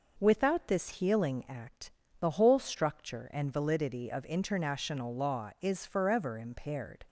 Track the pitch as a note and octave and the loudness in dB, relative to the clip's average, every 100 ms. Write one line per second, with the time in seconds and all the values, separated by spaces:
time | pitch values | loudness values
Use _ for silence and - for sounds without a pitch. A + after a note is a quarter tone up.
0 | _ - G3+ G#3+ C4+ E4+ - F3+ - - | _ 2 4 4 4 2 0 -2 -2 -2
1 | F#3 G#3+ D3+ B2+ - B2 A2+ _ - - | 2 2 2 -2 -6 -12 -14 _ -18 -18
2 | _ - E3+ D3+ A3+ C4+ - - D3+ - | _ -4 -4 6 6 6 2 0 0 0
3 | - A#2 A#2+ D3 C#3+ D3 D3 D#3+ C#3+ B2 | -10 -10 -6 -2 -2 0 2 2 0 -4
4 | A#2+ C3+ - E3+ F#3+ G3 D3+ C#3 - C#3+ | -6 -6 -4 -4 0 0 0 -2 -4 -4
5 | A#2+ A#2+ C#3+ B2+ G#2 - F#3 F#3 - G3+ | -4 -2 -2 -2 -6 -6 -4 -4 -4 0
6 | F#3+ A#3 D3 A2 A#2 A#2+ D3 D3 G#2 - | 2 2 0 -6 -8 -8 -6 -4 -6 -12
7 | - | -18